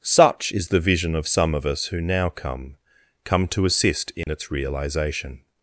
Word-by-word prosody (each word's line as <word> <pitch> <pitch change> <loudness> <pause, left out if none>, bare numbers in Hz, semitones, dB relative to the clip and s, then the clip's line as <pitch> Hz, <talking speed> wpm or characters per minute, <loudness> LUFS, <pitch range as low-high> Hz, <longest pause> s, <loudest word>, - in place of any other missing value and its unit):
Such - - +6
is 95 -4 -4
the 95 - +4
vision 85 -1 +1
of 80 0 -4
some 80 0 +2
of 75 -2 -3
us - - -1
who 85 - -5
now 90 +1 0
come 65 -2 -10 0.5
come 90 0 +1
to 95 +2 0
assist 90 -3 +2
in 85 -2 -7
its 75 - -7
realization. 70 0 -4
80 Hz, 180 wpm, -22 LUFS, 70-90 Hz, 0.5 s, Such